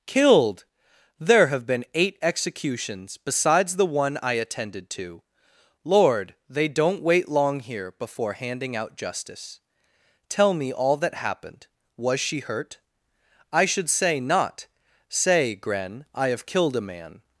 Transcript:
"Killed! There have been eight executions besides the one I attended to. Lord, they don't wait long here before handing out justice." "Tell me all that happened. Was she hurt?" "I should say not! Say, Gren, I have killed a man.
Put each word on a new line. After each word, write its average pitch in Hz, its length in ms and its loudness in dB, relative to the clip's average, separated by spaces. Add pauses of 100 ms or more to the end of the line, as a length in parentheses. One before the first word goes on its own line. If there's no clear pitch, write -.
"Killed! 180 600 4 (540)
There 185 280 6
have 131 180 -2
been 123 280 -2
eight 185 280 0
executions 123 960 -4
besides 175 580 2
the 190 100 2
one 143 380 -2
I 127 100 -2
attended 107 580 -6
to. 87 300 -12 (640)
Lord, 143 520 2 (140)
they 147 180 -2
don't 156 340 0
wait 170 280 2
long 143 300 0
here 107 320 -10
before 113 420 -6
handing 127 420 -8
out 110 200 -8
justice." - 640 -10 (680)
"Tell 202 240 4
me 139 200 -4
all 135 240 2
that 160 180 -4
happened. 92 520 -8 (300)
Was 127 220 0
she - 200 -4
hurt?" 120 400 -8 (760)
"I 170 120 6
should 185 240 -2
say 165 300 0
not! 135 480 -2 (420)
Say, 151 460 2
Gren, 101 500 -6 (100)
I 131 140 0
have 120 160 -4
killed 165 300 0
a 117 60 0
man. 87 400 -12 (180)